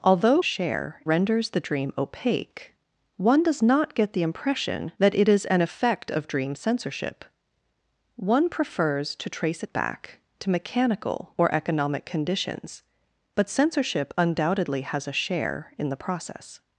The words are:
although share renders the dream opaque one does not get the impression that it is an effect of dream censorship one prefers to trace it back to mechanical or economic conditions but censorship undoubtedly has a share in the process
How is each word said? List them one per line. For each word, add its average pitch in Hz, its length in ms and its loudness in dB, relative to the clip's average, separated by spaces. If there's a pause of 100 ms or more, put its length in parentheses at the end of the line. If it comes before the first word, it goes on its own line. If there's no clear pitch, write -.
although 214 380 4
share 151 640 -4
renders 196 460 0
the 180 80 0
dream 139 380 -4
opaque - 760 -4 (440)
one 262 260 4
does 330 180 2
not 254 320 4
get 214 200 0
the 175 100 0
impression 165 760 -4
that 196 160 4
it 202 160 4
is 202 160 4
an 185 160 8
effect - 480 0
of 151 180 -2
dream 139 280 -2
censorship - 680 -4 (920)
one 254 340 2
prefers 151 680 -2
to - 120 -8
trace - 340 -4
it - 120 -10
back - 460 -6 (200)
to - 100 -4
mechanical 196 880 -2
or 170 160 4
economic 147 520 -2
conditions - 800 -6 (520)
but - 140 2
censorship 269 680 0
undoubtedly 165 680 0
has 143 260 -6
a 139 40 -8
share - 640 -4
in 151 120 -2
the 135 80 -4
process - 640 -10 (180)